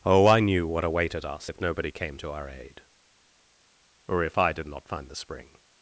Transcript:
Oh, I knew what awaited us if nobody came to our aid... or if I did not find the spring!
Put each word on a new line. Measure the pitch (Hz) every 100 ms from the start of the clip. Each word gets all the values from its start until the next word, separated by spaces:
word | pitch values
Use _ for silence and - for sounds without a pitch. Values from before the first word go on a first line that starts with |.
Oh, | 95 95
I | 101 113
knew | 104 92 82
what | 82
awaited | 82 85 85 82
us | 76 73 -
if | -
nobody | 90 80 78
came | - 82 69
to | 80
our | 76 67
aid... | 65 65 - _ _ _ _ _ _ _ _ _ _ _ _ -
or | 90
if | 82 98
I | 87
did | 78 73
not | 71 -
find | 82 69
the | -
spring! | - 65 64 _ _ _